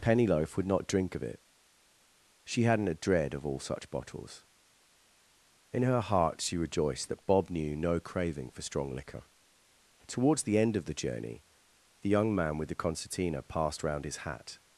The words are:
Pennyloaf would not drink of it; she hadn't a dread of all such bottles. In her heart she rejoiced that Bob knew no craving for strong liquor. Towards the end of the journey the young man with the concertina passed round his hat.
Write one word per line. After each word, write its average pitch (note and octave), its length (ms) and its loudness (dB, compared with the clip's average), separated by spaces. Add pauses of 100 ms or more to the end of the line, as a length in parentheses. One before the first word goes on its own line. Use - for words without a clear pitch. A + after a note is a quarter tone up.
Pennyloaf G#2 560 4
would F#2+ 80 0
not F#2+ 220 2
drink F#2+ 280 0
of D2+ 80 -6
it; A1+ 200 -10 (1040)
she - 180 0
hadn't A2 240 4
a E2+ 60 0
dread D#2+ 400 2
of C#2+ 120 -8
all C2+ 140 -2
such - 320 -8
bottles. - 540 -10 (1300)
In B2 100 2
her B2+ 160 4
heart F#2 400 2
she - 160 -4
rejoiced D#2 540 -2
that - 160 -8
Bob F#2+ 240 4
knew D#2 260 -2
no E2+ 240 0
craving D#2+ 500 -4
for - 120 -14
strong C#2 340 -4
liquor. - 280 -12 (840)
Towards C#3 360 2
the G#2 140 2
end A2 200 4
of D#2+ 80 -2
the D#2 80 -6
journey A1+ 500 -6 (580)
the G2+ 80 -2
young G#2 240 4
man D#2+ 240 0
with D#2 120 -4
the E2 60 -4
concertina E2 680 -2
passed D#2 420 -2
round D2 220 -2
his D2 120 -8
hat. - 420 -10 (180)